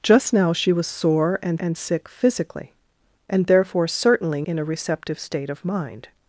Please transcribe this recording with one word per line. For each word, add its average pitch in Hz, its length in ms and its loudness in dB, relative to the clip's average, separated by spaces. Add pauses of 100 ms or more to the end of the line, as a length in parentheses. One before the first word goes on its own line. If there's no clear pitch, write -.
Just 226 300 4
now 185 200 4
she 180 200 0
was 170 140 -2
sore 160 540 0
and 170 180 -4
and 165 180 -4
sick - 320 -6
physically, - 640 -2 (580)
and 190 180 0
therefore 185 400 2
certainly 160 580 0
in 165 140 -4
a 151 60 -4
receptive 160 540 -6
state 139 300 -8
of 143 160 -10
mind. 147 440 -6 (200)